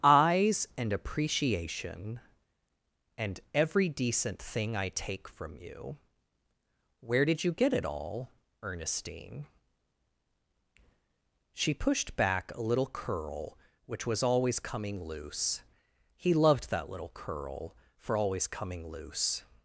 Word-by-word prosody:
Eyes 170 +9 +8
and 120 -4 -2
appreciation 110 - -2 1.0
and 100 -5 -4
every 160 +6 +4
decent 120 -5 +1
thing 110 -1 -3
I 95 -1 -1
take 95 +1 -5
from - - -12
you. - - -12 1.0
Where 125 +4 +3
did 160 0 +2
you 175 - +3
get 255 - +3
it - - +1
all, 105 - -6 0.3
Ernestine?" 90 - -4 2.0
She 150 - 0
pushed 280 0 0
back 95 -1 +1
a 120 - -6
little 120 +4 +2
curl 130 - -6 0.3
which - - -7
was 110 -1 +1
always 125 -1 +3
coming 100 -5 -6
loose, 75 -2 0 0.5
he 180 - +2
loved 155 -5 +5
that - - -2
little - - -9
curl 70 -3 -9 0.2
for 110 - -2
always 95 -4 +1
coming 90 -2 -8
loose. 80 0 0
120 Hz, 115 wpm, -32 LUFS, 95-150 Hz, 2.0 s, Eyes